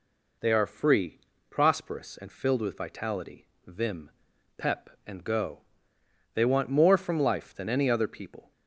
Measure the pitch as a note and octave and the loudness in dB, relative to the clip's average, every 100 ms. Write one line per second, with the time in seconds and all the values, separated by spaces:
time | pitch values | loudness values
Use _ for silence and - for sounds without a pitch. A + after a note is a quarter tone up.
0 | _ _ _ _ A#2 A2 G#2 - D3+ A#2+ | _ _ _ _ 0 2 0 0 4 4
1 | E2+ - _ _ _ - D3+ - - C#2+ | 2 -10 _ _ _ 2 2 2 -8 -10
2 | - - G2 - C3+ B2+ G#2 D#2+ E2+ - | -10 -14 -16 -4 0 0 -2 -6 -10 -6
3 | A2+ G2+ D#2 - _ _ - F2+ A2+ F2 | -4 -4 -6 -14 _ _ -18 -4 -4 -4
4 | D2+ _ _ _ _ - D3+ - - _ | -12 _ _ _ _ -6 -4 -4 -8 _
5 | - F#2+ E2+ A2 F2 D2 _ _ _ _ | -14 -10 -4 -2 -2 -8 _ _ _ _
6 | _ _ _ - A#2+ C3+ - C#3 E3+ F#3+ | _ _ _ 0 2 2 0 4 6 4
7 | F#3 D#3+ C3+ F2+ - - F#2+ B2+ C3+ A#2 | 2 0 2 0 -6 -10 -4 0 2 2
8 | A2 - F#2+ - - _ | 0 -4 -14 -14 -20 _